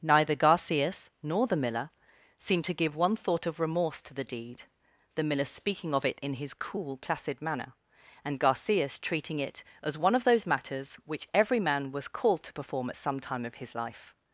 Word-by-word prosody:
Neither 155 -1 +6
Garcias 160 +1 +4
nor 170 +11 +1
the 190 -8 +1
miller 120 +1 -2 0.5
seemed 180 -5 +1
to 180 - 0
give 160 -2 0
one 180 +6 +3
thought 175 -6 -1
of 165 -1 -3
remorse 165 0 0
to 140 - -13
the 135 - -3
deed; 120 -1 -9 0.5
the 155 - -1
miller 145 -2 +1
speaking 175 +1 -3
of 135 0 +2
it - - 0
in 140 0 -3
his 140 0 -6
cool, 155 -10 -6
placid 150 0 -3
manner, 155 -4 -4 0.5
and 140 -1 -3
Garcias 140 - +3
treating 155 -2 -2
it 140 -2 -4 0.2
as 155 0 -3
one 185 +8 +5
of 255 - +2
those 235 -3 +5
matters 135 0 -1
which 155 -1 -4
every 215 +4 +5
man 140 -7 +1
was 140 0 -4
called 165 - +2
to - - -8
perform 135 -3 -5
at - - -5
some 140 -2 -1
time 125 -1 -5
of 120 0 -8
his 125 -4 -10
life. 115 -1 -8
150 Hz, 195 wpm, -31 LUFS, 135-170 Hz, 0.5 s, Neither